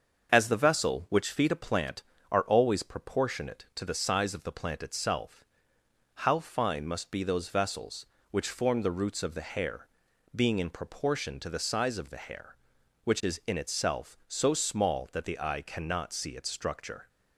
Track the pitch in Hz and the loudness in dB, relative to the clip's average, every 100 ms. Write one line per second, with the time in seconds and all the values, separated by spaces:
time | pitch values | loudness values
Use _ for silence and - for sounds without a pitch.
0 | _ _ _ 120 113 110 147 160 - 67 | _ _ _ 6 6 4 4 4 0 0
1 | 87 101 - - 151 165 - 101 69 - | 2 2 2 0 2 0 0 0 0 -8
2 | _ _ _ 101 - 110 127 98 - - | _ _ _ 2 6 6 6 2 -2 -12
3 | - 131 131 - 69 - - - 90 - | -4 0 0 -2 -8 -10 -14 -10 -4 -2
4 | - 98 101 90 - - 87 73 78 - | 2 2 0 -4 -8 -6 -6 -4 -6 -4
5 | - 78 55 - _ _ _ _ _ _ | -2 -2 -4 -18 _ _ _ _ _ _
6 | _ - 131 160 - - 110 73 78 85 | _ -2 2 2 -2 0 0 0 -4 -6
7 | - 98 95 90 87 98 98 - 58 - | -4 -4 0 -2 0 0 0 -4 -10 -14
8 | - _ _ 101 - - 123 120 95 87 | -16 _ _ -2 -2 0 2 2 0 0
9 | 101 - 85 80 - - 80 57 - _ | -2 -2 -6 -6 -6 -4 -4 -6 -18 _
10 | _ _ _ - 120 104 87 - 90 - | _ _ _ 2 2 4 -2 -4 -12 -2
11 | 143 143 - 69 90 80 - 110 127 107 | 0 0 -4 -8 -6 -4 -2 0 0 -2
12 | 69 69 - 52 - - _ _ _ _ | -8 -12 -12 -14 -14 -20 _ _ _ _
13 | - 113 95 85 - 87 71 - 92 67 | 0 2 0 -2 -4 -4 -4 0 0 0
14 | - - _ - 135 151 - 107 98 69 | -8 -20 _ 2 2 2 -2 2 2 2
15 | 69 82 82 82 76 73 - - 80 90 | -4 -6 -6 -4 -4 -4 -6 -8 -4 -4
16 | 71 - 76 64 - - 82 73 - - | -4 -8 -8 -8 -8 -4 -4 -4 -10 -14
17 | - _ _ | -16 _ _